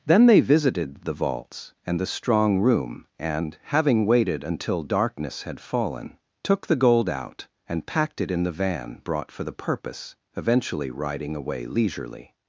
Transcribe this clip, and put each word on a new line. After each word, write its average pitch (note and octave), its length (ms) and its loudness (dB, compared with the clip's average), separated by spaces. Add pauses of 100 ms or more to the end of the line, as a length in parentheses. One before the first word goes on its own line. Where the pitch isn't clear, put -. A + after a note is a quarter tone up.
Then G3+ 200 8
they A3 160 10
visited G2+ 640 2
the E2 80 -2
vaults C#2 600 -6 (120)
and F2+ 140 -2
the F#2 60 0
strong G#2+ 540 2
room, F2 460 0 (140)
and, D#2 460 -4
having C#3 420 2
waited G2 360 2
until E2+ 380 -4
darkness F#2+ 640 -4
had D2 160 -8
fallen, D2+ 580 -6 (260)
took G3 240 -2
the D#3 80 2
gold A#2+ 320 4
out C2+ 380 -8 (240)
and E2+ 160 -2
packed - 340 -4
it F2 120 -2
in F2 120 0
the F2 140 -2
van C2 460 -4
brought D2+ 280 -6
for - 120 -10
the D2+ 100 -6
purpose, - 640 -8 (200)
eventually E2 540 0
riding D2 460 -6
away C2+ 300 -6
leisurely. B1 680 -4 (160)